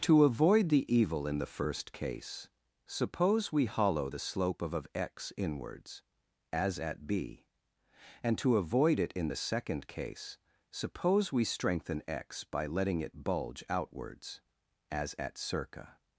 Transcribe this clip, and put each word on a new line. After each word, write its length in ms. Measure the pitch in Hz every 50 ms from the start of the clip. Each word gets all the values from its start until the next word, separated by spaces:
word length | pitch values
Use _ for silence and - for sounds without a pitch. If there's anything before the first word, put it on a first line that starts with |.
To 220 | - - 160 151 151
avoid 460 | 135 120 113 151 175 208 220 202 160
the 220 | 151 143 - -
evil 360 | 120 120 110 78 82 76 71
in 100 | 73 73
the 160 | 73 71 - -
first 400 | - 73 76 71 - - - -
case, 560 | - - 67 60 55 - - - - - _ _ _ _ _ _ _ _
suppose 640 | - - - 131 107 - - 175 190 214 226 208 -
we 160 | - 151 135
hollow 420 | 104 - - 107 98 85 76 69
the 180 | 69 71 69 -
slope 360 | - - 98 92 92 90 -
of 120 | 87 78 78
of 140 | 82 73 - _
X 380 | 92 90 - _ - - - -
inwards, 680 | - 98 82 73 69 60 57 57 55 - - - - _ _ _ _ _ _ _ _ _ _ -
as 260 | 82 90 98 90 78
at 260 | 78 80 - - 76
b; 420 | 76 104 95 71 57 55 - _ _ _ _ _ _ _ _ _ _ _ - - - - - -
and 140 | 120 113
to 180 | - - 131 120
avoid 460 | 107 90 80 107 127 147 165 156 98
it 100 | 87 -
in 160 | - 92 82
the 100 | 78 71
second 520 | - - - 113 117 - - 82 73 69
case, 500 | - - - 69 55 50 - - - - _ _ _ _ _ _ _
suppose 640 | - - - 98 _ - - 175 190 208 202 - -
we 120 | 123 117
strengthen 580 | - - - - 87 90 85 - - 80 76 -
X 360 | - 80 65 - _ - - -
by 240 | _ - 73 78
letting 340 | 73 80 92 98 98 92 82
it 240 | 78 - - 76 71
bulge 400 | - 92 80 65 58 64 - - -
outwards, 720 | 92 92 85 _ - 65 58 53 - - - - - - _ _ _ _ _ _ _ _ _ _
as 240 | 76 73 73 73 -
at 220 | - 71 - _
circa. 600 | - - - - 80 67 - - - - - - _ _ _ _